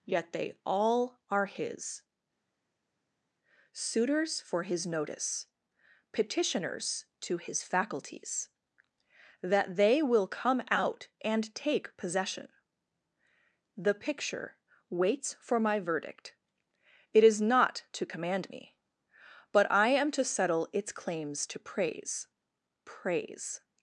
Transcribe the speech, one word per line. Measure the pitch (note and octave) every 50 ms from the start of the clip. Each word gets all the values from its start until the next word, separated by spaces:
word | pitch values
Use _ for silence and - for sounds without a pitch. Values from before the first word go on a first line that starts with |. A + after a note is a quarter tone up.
| _
Yet | - F#3 E3+ E3 - -
they | E3 - - - _ _
all | - F#3 G3 G#3+ A3+ A#3 B3 B3 B3 - _ _ _
are | G3+ G3+ G3
his, | G3 - - D#3+ - - - - - - - _ _ _ _ _ _ _ _ _ _ _ _ _ _ _ _ _ _ _ _ _ _ _ _ _ _ _ _ _ _ _ _ _ _ _
suitors | - - - - A3+ A#3 B3+ D4 D#4 D#4+ D#4+ - -
for | - - - E3+ E3+
his | F#3 F3 E3+ F3
notice, | F3+ E3 D#3+ D3+ - - - - - - - - _ _ _ _ _ _ _ _ _ - _ _ _ -
petitioners | - G#3+ A3 - F4 E4+ - - G#3 E3 C3+ - - - - - - - _ _ _
to | - - F3+
his | F3 - - - - -
faculties | - - F3+ F#3 - - C#3 - - - - - - - - - _ _ _ _ _ _ _ _ _ _ _ _ _ _ - - - - _
that | - F#3 G3 G3+ - - F3+
they | F3+ G3+ G#3 B3 D#4 D#4+
will | B3 A#3+ A3 F#3+
come | F#3 - - - - A#3 B3 - -
out | G#3 G3 - - - - - - _ _
and | - G#3+ A3 A3 A3 A3 _
take | - - D4 D4 G3+ - - _
possession. | - - F3 E3 F#3 F#3+ - - - - - _ _ _ _ _ _ _ _ _ _ _ _ _ _ _ _ _ _ _ _ _ _ _ _ _
The | G#3 E3+ G#3 G3+
picture | G#3 - G3+ F#3+ - - - - - - - - _ _ _ _ _ _ _
waits | F#3 F3 F3+ F#3+ C4 C#4+ - - - _
for | - - B3+ A#3
my | A3 G#3+ G#3 G#3
verdict; | F3+ E3+ E3 D3+ - - - - _ - _ _ _ _ _ _ _ _ _ _ _ _ _ - _ _ -
it | A3 A3
is | A3+ G#3+ G#3
not | G#3+ A3 B3+ B3+ G#3+ - - - - _ -
to | - F#3
command | E3 - D#3+ E3+ F3 F#3+ F#3+ - -
me, | - - - - _ _ _ _ _ _ _ _ _ - - - - - - _ -
but | G3+ G3+ -
I | - G3 G#3+ A#3
am | C#4 C4 C#4+ D4+
to | C#4+ - B3+
settle | - - - F#3+ F3 E3 E3 E3 - -
its | G3+ G3+ -
claims | - - - - E3+ D#3+ D#3 D3 D3 - -
to | - - -
praise | _ - - A3 F#3 D#3 - - - - - - - _ _ _ _ _ _ _ _ _ _ _ _
praise. | - - - - G3+ F3 D#3 - - - - - - - - _ _ _ _